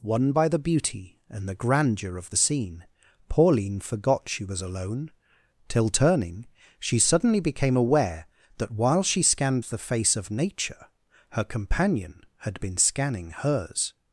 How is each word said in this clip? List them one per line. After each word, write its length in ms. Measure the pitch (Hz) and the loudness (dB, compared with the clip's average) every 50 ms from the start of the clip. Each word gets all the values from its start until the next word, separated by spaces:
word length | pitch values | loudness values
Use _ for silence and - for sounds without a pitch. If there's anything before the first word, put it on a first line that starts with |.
Won 300 | - 104 110 113 131 139 | -2 0 0 2 2 4
by 160 | 139 156 160 | 4 4 4
the 120 | 160 165 160 | 4 2 0
beauty 600 | 139 170 165 147 - - - 101 92 - _ _ _ _ | 0 2 0 2 0 -2 -8 -8 -16 -18 _ _ _ _
and 180 | - 104 98 | -10 -8 -8
the 80 | 95 95 | -8 -6
grandeur 600 | - - 117 131 147 156 127 107 98 - 92 90 | -4 0 2 2 4 4 2 0 0 -4 -8 -8
of 120 | 90 85 - | -10 -10 -4
the 80 | - | 0
scene, 480 | - - - 147 143 110 90 82 85 - - _ _ _ _ _ _ _ _ | 0 2 2 0 -2 -4 -6 -8 -14 -18 -20 _ _ _ _ _ _ _ _
Pauline 500 | - 147 160 185 151 110 98 98 101 98 | 4 4 6 6 6 4 2 -2 -6 -6
forgot 480 | - - 120 104 101 127 135 - _ | -6 -6 -8 -2 2 0 0 0 _
she 160 | - - - 104 | -8 -8 -8 -8
was 180 | 95 98 90 | -8 -8 -8
alone, 500 | 95 92 92 95 92 98 110 131 156 156 - _ _ _ _ _ _ _ _ _ _ | -8 -8 -6 -6 -6 -6 -6 -6 -8 -10 -14 _ _ _ _ _ _ _ _ _ _
till 220 | _ - 120 113 110 | _ 0 2 2 2
turning, 580 | - - 135 156 185 156 95 85 85 104 120 - _ _ - - _ _ | 4 4 4 4 4 2 0 -4 -8 -14 -16 -18 _ _ -20 -20 _ _
she 200 | - - - 120 | -4 -2 2 2
suddenly 400 | - - 160 180 - 233 220 208 | 4 4 4 4 4 4 2 2
became 380 | 160 160 131 - 139 135 127 | 0 -2 -2 0 2 2 4
aware 500 | 127 120 117 143 151 123 90 82 82 - _ _ _ _ _ _ | 4 4 4 4 2 2 0 -4 -10 -16 _ _ _ _ _ _
that 140 | - 113 - | -8 -8 -6
while 320 | 117 104 117 127 151 185 185 | -2 0 2 2 2 2 0
she 180 | - - 190 | 0 0 2
scanned 440 | 165 - - - 139 135 135 127 | 2 2 2 2 0 0 0 -2
the 140 | 113 - 120 | -2 -4 -8
face 400 | 107 - - 123 113 107 - - | -8 -4 -4 -2 0 0 0 0
of 140 | 113 92 - | -2 -4 -6
nature 560 | 107 113 160 202 - - - - - _ - _ _ _ _ _ _ _ _ _ | -2 -2 -2 -2 -2 -6 -8 -8 -8 _ -20 _ _ _ _ _ _ _ _ _
her 140 | - 117 107 | -4 -4 -4
companion 800 | - - 117 98 - - - 175 202 180 113 90 82 - - - _ _ _ | -2 -4 -6 0 0 2 4 4 2 2 0 -2 -6 -16 -20 -20 _ _ _
had 200 | - 107 92 - | -10 -8 -8 -6
been 160 | - 95 90 | -8 -6 0
scanning 540 | 90 - - - 135 139 143 123 95 85 82 | 0 0 0 0 -2 -2 -2 -4 -6 -8 -12
hers. 640 | 82 - - 139 147 117 85 - - - - - _ _ _ _ | -12 -4 -2 0 0 0 -4 -6 -6 -6 -6 -6 _ _ _ _